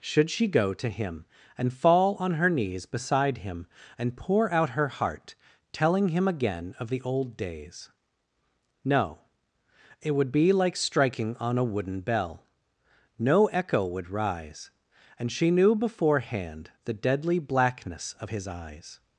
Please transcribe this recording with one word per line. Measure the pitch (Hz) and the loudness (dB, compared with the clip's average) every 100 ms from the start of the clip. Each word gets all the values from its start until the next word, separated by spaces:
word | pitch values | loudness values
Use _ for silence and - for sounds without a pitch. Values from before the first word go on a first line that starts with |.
Should | - - 156 | 2 2 2
she | - 226 | 2 2
go | 151 98 | 4 2
to | 95 123 | 0 -4
him | 104 101 80 - _ - - | -4 -6 -6 -14 _ -20 -4
and | 123 | -4
fall | 127 170 175 190 202 | 4 6 6 4 0
on | 185 | -2
her | 160 175 | 0 2
knees | 160 98 92 - | 2 0 -4 -6
beside | 123 - 135 139 120 | -8 0 0 0 -2
him | 95 85 87 - - - | -8 -8 -12 -20 -20 -6
and | 120 123 | -6 -6
pour | - 202 220 | -2 0 2
out | 170 156 | 0 0
her | 123 143 | 0 -2
heart, | - 101 76 - - _ _ _ | -2 -4 -4 -16 -20 _ _ _
telling | - 160 190 202 | 0 2 2 2
him | 165 190 | 0 0
again | 160 113 85 87 - | 0 -2 -2 -8 -10
of | 113 | -6
the | 127 | -6
old | 127 135 131 107 | -4 -4 -4 -6
days. | 95 80 76 - - _ _ _ _ _ _ _ _ _ | -8 -8 -14 -18 -20 _ _ _ _ _ _ _ _ _
No, | 131 139 90 76 _ _ _ _ _ _ - - | 0 2 2 -6 _ _ _ _ _ _ -20 -8
it | 156 | -2
would | 143 135 | 0 2
be | 147 170 | 4 4
like | 196 185 | 4 2
striking | - - 160 135 - 110 120 | -2 -2 2 2 0 -4 -4
on | 117 123 | -2 0
a | 123 | 0
wooden | 101 92 95 | -2 -4 -6
bell; | 92 113 87 78 _ _ _ _ _ _ _ - | -2 -2 -2 -10 _ _ _ _ _ _ _ -2
no | 117 175 214 | 2 4 4
echo | 175 185 123 | 2 0 0
would | 92 90 87 | 0 -4 -6
rise; | 101 107 85 78 80 - _ _ _ _ - | -2 -2 -4 -10 -16 -20 _ _ _ _ -8
and | 120 | -6
she | - 165 | 0 2
knew | 180 196 | 6 6
beforehand | 220 233 - 160 143 120 101 85 78 - _ | 4 0 0 2 2 0 -6 -6 -12 -16 _
the | - | -8
deadly | 104 127 139 165 175 | -4 -2 0 0 -2
blackness | 135 131 127 123 - 80 - - | 0 2 2 0 -12 -10 -12 -12
of | 104 | -8
his | 110 95 | -8 -6
eyes. | 87 80 78 - - _ | -10 -12 -14 -18 -20 _